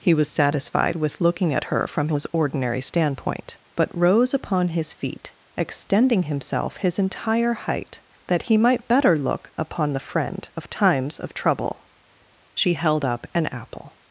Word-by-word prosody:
He 175 -4 +5
was 150 -1 +2
satisfied 145 +2 +2
with 155 -1 -3
looking 170 -2 +2
at - - -1
her - - 0
from 150 +1 -2
his 150 -2 0
ordinary 135 -6 0
standpoint, 150 0 -2 0.2
but - - 0
rose 200 +9 +4
upon 185 -9 0
his 160 -2 -2
feet, - - -7 0.2
extending 220 -1 +2
himself 145 -3 -3
his 180 -2 -1
entire 225 +4 +1
height, 225 - -5 0.2
that 175 -1 0
he 220 -2 +4
might 240 +3 +3
better 245 - +5
look 145 -4 -3
upon 150 -2 -2
the 135 - -1
friend - - -4
of - - -9
times 135 +3 +2
of - - -9
trouble. - - -1 0.7
She 180 -3 +3
held 155 -2 +1
up 120 -2 -3
an 170 -2 +2
apple. 120 -3 -10
165 Hz, 160 wpm, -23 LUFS, 145-190 Hz, 0.7 s, He